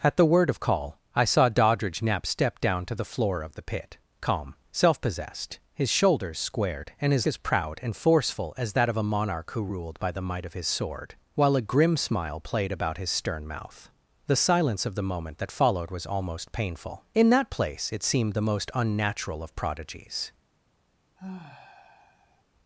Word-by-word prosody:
At 145 - +4
the 175 - +9
word 175 +2 +6
of - - 0
call 80 -3 -1 0.2
I - - +5
saw 130 - +6
Doddridge 110 -5 +3
Knapp 110 -4 0
step - - 0
down 90 -1 0
to - - -4
the - - -4
floor 95 -9 -2
of 80 -1 -12
the - - -12
pit, - - -8 0.2
calm, - - -2 0.2
self - - +4
possessed, - - -5 0.2
his 135 -4 0
shoulders 130 - +3
squared - - -3
and 145 0 +3
his 130 -6 +2
as - - +1
proud 75 0 -1
and 115 -4 -4
forceful 165 -4 +2
as 115 -5 -3
that 120 -2 +4
of 110 - -3
a 110 - +1
monarch 105 -5 -2
who 115 - -3
ruled 90 -5 -7
by 90 - -2
the 95 - -7
might 90 -1 -5
of 85 - -10
his 90 -3 -4
sword, - - -3 0.2
while 140 -1 +5
a 130 - +2
grim 155 +9 +4
smile 80 - -2
played 100 -1 -2
about 80 -2 -3
his 95 -2 -3
stern 75 -1 -2
mouth. 80 - -12 0.4
The 140 - +3
silence 150 - +3
of 125 -6 -5
the 95 -2 -2
moment 80 -4 -7
that - - -6
followed 85 0 +2
was 90 -2 -7
almost 90 -3 -5
painful. 95 -8 -6
In 225 +1 +7
that 260 +3 +5
place - - -3
it - - -6
seemed 115 -6 +2
the 105 - -1
most 105 -1 -1
unnatural 105 -8 -1
of 80 - -17
prodigies. - - -6
105 Hz, 190 wpm, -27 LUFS, 85-125 Hz, 0.4 s, the